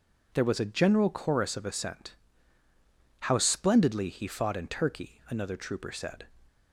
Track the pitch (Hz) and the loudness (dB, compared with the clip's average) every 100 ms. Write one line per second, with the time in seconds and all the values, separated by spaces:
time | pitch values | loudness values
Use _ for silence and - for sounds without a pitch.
0 | _ _ _ - 120 113 107 - 180 214 | _ _ _ 0 2 2 -2 4 4 6
1 | 202 - - 139 101 - 101 - 90 87 | 4 0 0 0 0 -4 -6 -6 -8 -10
2 | - - _ _ _ _ _ _ _ _ | -18 -20 _ _ _ _ _ _ _ _
3 | _ _ - 127 - - 180 233 151 110 | _ _ 0 2 2 0 4 6 6 0
4 | 95 - 98 - 107 98 85 - 156 - | -6 -6 -10 -4 -4 -4 -8 -2 -2 -2
5 | 87 _ - 113 98 92 - 98 - - | -16 _ -8 -6 -4 -6 -6 -8 -8 -10
6 | - - - - - _ _ | -10 -12 -20 -20 -20 _ _